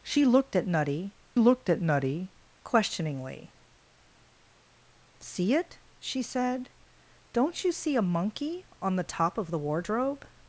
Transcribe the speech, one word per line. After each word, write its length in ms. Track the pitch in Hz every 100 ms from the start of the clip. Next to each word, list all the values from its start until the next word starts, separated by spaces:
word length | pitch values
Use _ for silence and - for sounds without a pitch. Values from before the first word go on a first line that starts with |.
She 220 | - 294
looked 300 | 269 254 269
at 120 | 190 180
Nutty 460 | 165 147 143 196 - _ 240
looked 320 | 226 254 -
at 120 | 185
Nutty 480 | 165 143 131 156 185 - _ _
questioningly. 880 | - 226 208 - 156 139 131 135 - _ _ _ _ _ _ _ _ _ _ _ _ _ _ _ _ _
'See 340 | - - 180
it?' 260 | 294 - - - _
she 220 | - 262
said. 480 | 240 254 247 254 254 _ _ _ _ _ _
'Don't 320 | 240 294 -
you 80 | 359
see 240 | - 320 269
a 60 |
monkey 640 | 185 170 196 - 294 349 - -
on 140 | 190 185
the 80 |
top 340 | 175 - 170 -
of 120 | 165
the 80 | 160
wardrobe?' 680 | 147 156 175 220 262 277 - -